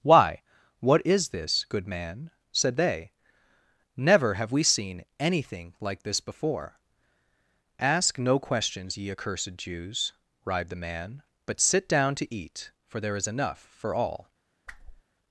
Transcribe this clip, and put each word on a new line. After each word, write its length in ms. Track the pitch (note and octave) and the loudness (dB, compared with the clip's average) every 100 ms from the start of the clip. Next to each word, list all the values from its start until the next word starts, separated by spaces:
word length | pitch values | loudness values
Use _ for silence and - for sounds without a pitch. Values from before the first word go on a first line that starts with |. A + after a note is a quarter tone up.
Why, 380 | C3+ D#3+ E2+ D#2+ _ _ _ _ | 10 8 8 0 _ _ _ _
what 260 | A#2+ C#3+ | 4 6
is 240 | - G3 E3 | 6 2 0
this, 340 | F2+ E2 - | -6 -2 -4
good 220 | - G#2 F#2 | -2 -6 -4
man?" 440 | F2 E2+ G2+ E3 _ _ | -8 -8 -10 -14 _ _
said 240 | - C3 | 0 0
they;" 360 | B2 E3+ E2 F2+ _ _ _ _ _ _ _ _ | 2 0 -2 -10 _ _ _ _ _ _ _ _
never 380 | - C#3 G3 A#2+ | -2 6 6 6
have 180 | F#2+ A2 | -2 0
we 120 | C#3 | 2
seen 400 | D#3+ - G2 F2+ - - | 2 0 -4 -12 -16 -4
anything 560 | D#3 F3+ - F#2 E2+ _ | 0 0 -2 -12 -14 _
like 220 | G2+ G2 | -8 -6
this 180 | G#2+ G2+ | -4 -6
before!"," 600 | - - D#3 A2 D2 _ _ _ _ _ _ _ _ _ _ - | -6 -6 -4 -4 -8 _ _ _ _ _ _ _ _ _ _ -2
Ask 400 | C3 E3 F3+ - | 0 2 0 0
no 220 | B2 C3+ | 2 2
questions, 580 | - A#2+ - - F#2 G#2 | 2 -2 -2 -6 -10 -8
ye 140 | G2 | -8
accursed 460 | G2 - F#2 - F2+ | -6 -6 -6 -8 -10
Jews!" 580 | - E2+ F2 A#2 - _ _ _ - | -10 -8 -8 -6 -6 _ _ _ -4
writhed 240 | F2+ F2 | -2 -4
the 60 | F2+ | -8
man," 460 | E2+ E2+ F2+ C#3 _ _ | -8 -8 -10 -14 _ _
but 160 | - - | -8 0
sit 260 | - F#3 - | 2 2 2
down 280 | D3+ C#3 | 2 2
to 200 | C#3 - | 0 -6
eat, 380 | A2 D2+ - - _ _ | -6 -10 -14 -18 _ _
for 140 | A2+ | -6
there 160 | G#2 G2+ | -4 -2
is 100 | G#2 | -2
enough 320 | A#2+ A#2+ C#2 - | -2 -4 -4 -16
for 200 | _ A2 | _ -4
all." 360 | G2 G#2+ - - _ _ _ - - - - _ _ _ | 0 -2 -4 -14 _ _ _ -20 -18 -18 -20 _ _ _